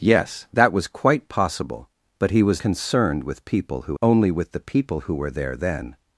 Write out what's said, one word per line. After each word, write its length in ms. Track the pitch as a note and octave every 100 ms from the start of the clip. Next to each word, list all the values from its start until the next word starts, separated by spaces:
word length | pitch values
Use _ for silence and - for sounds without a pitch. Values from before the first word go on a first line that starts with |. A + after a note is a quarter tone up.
Yes, 440 | G2+ G#2+ - - -
that 220 | A#2+ A#2
was 140 | F#2 -
quite 420 | - C3+ C#3+ _
possible, 580 | - F2+ - C2+ A1+ - _ _ _
but 140 | G2
he 100 | A2
was 180 | G2+ F2+
concerned 680 | - F2+ - C3 G2+ D2
with 220 | C2+ C#2 -
people 380 | G#2 - C2
who 160 | C#2+ C#2+
only 280 | A#2 A2+ G2+
with 200 | E2 E2
the 80 | -
people 400 | - C#3 C3+ D#2
who 160 | - D2+
were 160 | C#2+
there 240 | D2+ C2+ B1+
then. 400 | F2+ D2+ B1 - _